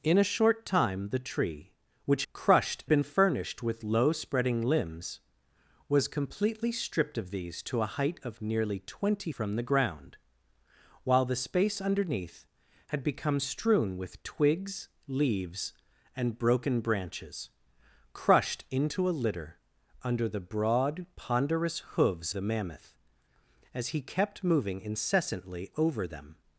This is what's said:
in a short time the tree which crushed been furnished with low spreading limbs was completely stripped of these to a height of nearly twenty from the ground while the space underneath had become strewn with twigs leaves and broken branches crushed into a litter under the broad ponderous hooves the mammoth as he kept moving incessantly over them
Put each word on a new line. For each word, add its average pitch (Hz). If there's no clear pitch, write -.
in 165
a 202
short 220
time 101
the 127
tree 87
which 139
crushed -
been 147
furnished -
with 113
low 113
spreading 123
limbs 95
was 143
completely 214
stripped -
of 92
these 90
to 117
a 104
height 147
of 110
nearly 107
twenty 202
from 104
the 120
ground 117
while 127
the 123
space 196
underneath 180
had 143
become 143
strewn 123
with 92
twigs 175
leaves 107
and 123
broken 123
branches 98
crushed -
into 147
a 175
litter 92
under 117
the 101
broad 123
ponderous 160
hooves 92
the 98
mammoth 101
as 123
he 156
kept -
moving 110
incessantly 98
over 151
them 76